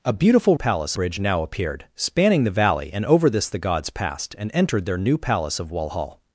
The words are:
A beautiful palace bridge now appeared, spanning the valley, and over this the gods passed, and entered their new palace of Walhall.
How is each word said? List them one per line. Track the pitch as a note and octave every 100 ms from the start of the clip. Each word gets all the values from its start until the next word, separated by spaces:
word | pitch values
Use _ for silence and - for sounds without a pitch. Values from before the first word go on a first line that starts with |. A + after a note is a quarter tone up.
A | C3
beautiful | G#2 G3 A#3+ - D#3+
palace | B2 F#2 D2+
bridge | - F2+ F2
now | G2+ F2+
appeared, | D#2 - E2 C#2 -
spanning | - - - G3+ F3
the | A2+
valley, | F#2 G#2 D2+ D2
and | G2+
over | G#2+ E3 D#3+
this | G#2+ -
the | F2+
gods | F#2+ E2 -
passed, | - F#2 C#2+ - -
and | G#2+
entered | F3 F#3 A2 F#2
their | F2+
new | G2+ D#3
palace | - G#2 D2+ -
of | D#2+
Walhall. | E2+ D2+ F2 D2 - _